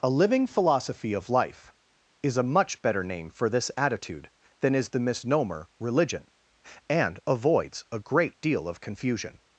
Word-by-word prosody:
A 130 - +4
living 210 - +4
philosophy 135 - +1
of 100 0 -4
life 125 +1 0 0.5
is 140 -3 +1
a 130 - +4
much 140 +11 +2
better 100 -4 +1
name 90 -3 -8
for 115 +6 -1
this 125 -1 +1
attitude - - -2 0.3
than 135 - +4
is 130 -6 +1
the 130 - -1
misnomer 120 - -1
"religion," 120 +9 0 0.6
and - - +2
avoids - - +2
a 115 - -5
great 160 +10 +1
deal 150 - 0
of 85 0 -7
confusion. 105 +1 -5
125 Hz, 155 wpm, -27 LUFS, 105-145 Hz, 0.6 s, A